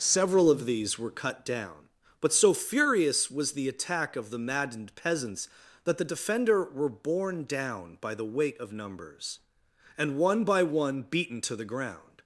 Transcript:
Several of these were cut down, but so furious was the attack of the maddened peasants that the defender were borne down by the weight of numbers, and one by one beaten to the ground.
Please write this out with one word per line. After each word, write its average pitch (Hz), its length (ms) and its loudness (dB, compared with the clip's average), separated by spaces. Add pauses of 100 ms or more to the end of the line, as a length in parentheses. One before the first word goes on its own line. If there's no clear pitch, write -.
Several 185 460 6
of 143 160 4
these 110 320 0
were 113 140 -6
cut - 340 -6
down, 98 440 -6 (320)
but 151 120 2
so 196 220 6
furious 226 760 2
was 139 220 -4
the 135 180 -2
attack 160 460 -4
of 110 160 -6
the 120 80 -6
maddened 120 560 -4
peasants 131 520 -4 (360)
that 170 160 0
the 185 40 -2
defender 208 600 2
were 143 260 -2
borne 170 540 -2
down 120 580 -6
by 107 140 -4
the 110 100 -4
weight 135 340 -2
of 107 140 -10
numbers, 95 680 -10 (580)
and 147 180 -2
one 190 260 4
by 190 200 4
one 147 400 0
beaten - 380 -2
to 123 140 -4
the 110 100 -8
ground. 107 460 -8 (140)